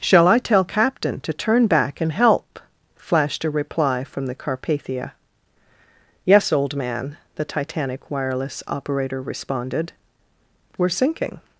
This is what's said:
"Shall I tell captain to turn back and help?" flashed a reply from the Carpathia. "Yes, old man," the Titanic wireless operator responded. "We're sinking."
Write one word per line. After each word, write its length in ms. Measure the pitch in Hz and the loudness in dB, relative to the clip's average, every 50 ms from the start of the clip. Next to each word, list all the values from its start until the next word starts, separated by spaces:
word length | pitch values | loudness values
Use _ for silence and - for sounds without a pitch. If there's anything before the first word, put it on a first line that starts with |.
| - | 2
"Shall 240 | - - 175 170 | 6 6 6 8
I 120 | 175 208 247 | 6 4 2
tell 240 | - - 226 190 185 | 2 4 2 2 2
captain 560 | 185 - 208 220 262 - - - 147 104 - | 2 0 0 0 0 -2 -4 -4 -4 -4 -4
to 100 | - - | -6 -6
turn 360 | 151 - - 220 220 247 240 | -6 -4 0 2 4 4 4
back 340 | 185 165 147 117 139 - - | 4 4 2 2 0 -2 -4
and 100 | 165 160 | -4 -2
help?" 480 | 147 175 240 233 180 - _ _ _ - - _ _ _ _ _ _ | 0 2 4 4 4 2 _ _ _ -20 -20 _ _ _ _ _ _
flashed 480 | _ - - 175 160 147 147 - - - | _ -4 0 2 2 2 0 -2 -4 -4
a 60 | 160 | -2
reply 520 | 147 151 147 _ - - 151 139 127 127 135 | -2 -2 -4 _ 0 0 2 2 0 -2 -4
from 220 | - - 139 139 | -6 -6 -6 -6
the 80 | 127 123 | -6 -6
Carpathia. 800 | - - 151 131 - - - 151 143 - - 131 127 131 139 - _ _ _ _ _ _ _ _ _ _ _ _ _ _ _ _ _ _ _ _ _ _ | -6 -4 -4 -4 -4 -2 -2 -2 -2 -2 -6 -6 -6 -6 -8 -12 _ _ _ _ _ _ _ _ _ _ _ _ _ _ _ _ _ _ _ _ _ _
"Yes, 260 | 180 190 208 - - | 6 6 6 6 2
old 240 | 160 143 139 135 143 | 0 0 0 -2 -4
man," 420 | 139 131 123 120 113 110 143 147 - _ _ _ | -4 -4 -4 -4 -4 -6 -8 -10 -14 _ _ _
the 100 | - 151 | -8 -8
Titanic 640 | - - 151 143 - - 160 143 131 127 135 - _ | -4 -4 -4 -4 -4 -4 -4 -4 -4 -4 -8 -8 _
wireless 540 | 147 139 135 131 131 127 135 131 - - - | -4 -4 -2 -2 -2 -2 -4 -6 -8 -12 -8
operator 560 | - - 143 - - 143 139 135 135 135 131 | -6 -6 -6 -4 -4 -2 -2 -2 -4 -4 -6
responded. 720 | 131 131 117 - - - 139 123 123 131 127 147 165 165 - _ _ _ _ _ _ _ _ _ _ _ _ _ _ _ _ - | -6 -6 -8 -8 -6 -6 -6 -4 -4 -2 -2 -4 -4 -4 -8 _ _ _ _ _ _ _ _ _ _ _ _ _ _ _ _ -2
"We're 100 | 180 180 | -2 0
sinking." 520 | - - 254 302 320 - - - - - _ _ _ | 2 0 0 0 0 -2 -6 -6 -6 -14 _ _ _